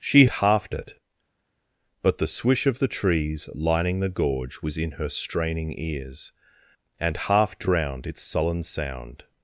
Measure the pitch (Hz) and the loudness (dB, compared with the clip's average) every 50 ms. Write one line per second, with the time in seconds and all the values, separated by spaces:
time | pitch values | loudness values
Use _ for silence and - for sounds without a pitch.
0 | - - - 143 135 123 - - 101 101 107 104 - - - - - - - _ | -4 6 8 8 8 8 6 2 4 4 4 4 0 -4 -8 -8 -8 -12 -20 _
1 | _ _ _ _ _ _ _ _ _ _ _ _ _ _ _ _ _ _ _ _ | _ _ _ _ _ _ _ _ _ _ _ _ _ _ _ _ _ _ _ _
2 | - 92 - - 82 - - - - 120 131 - - 139 117 - 135 127 - - | 0 0 2 2 -2 -2 -2 0 2 2 2 4 2 0 0 0 -2 -4 -2 0
3 | - 95 87 80 76 76 78 76 - - - 69 78 80 80 82 87 90 92 95 | 2 2 2 2 0 -2 -4 -6 -8 -10 -6 -2 0 2 2 2 2 0 0 0
4 | 98 95 87 - 80 71 67 65 64 65 - - - 78 76 80 80 80 71 - | -2 -2 0 0 0 0 0 -2 -4 -8 -10 -6 -6 -4 -2 -2 -4 -4 -4 -4
5 | 78 73 - - - - - 85 82 82 80 80 80 80 - - 80 82 76 69 | -6 -4 -4 -6 -8 -4 -2 -2 -2 0 -2 -2 -4 -4 -6 -4 -4 -4 -4 -4
6 | 65 65 65 - - - _ _ _ _ _ _ _ _ _ _ _ _ _ _ | -6 -8 -12 -14 -14 -16 _ _ _ _ _ _ _ _ _ _ _ _ _ _
7 | 82 85 78 - - - 101 104 107 - - _ - 95 90 82 78 69 67 65 | -4 -4 -2 -4 0 2 4 4 4 2 -2 _ 0 0 2 2 0 -2 -4 -6
8 | 69 80 80 - - - - 85 78 85 85 85 82 - - 80 76 67 65 64 | -8 -8 -8 -8 -8 -4 0 0 0 0 0 -2 -4 -4 -4 -4 -4 -6 -6 -10
9 | 60 58 58 - - _ _ _ | -12 -14 -16 -18 -20 _ _ _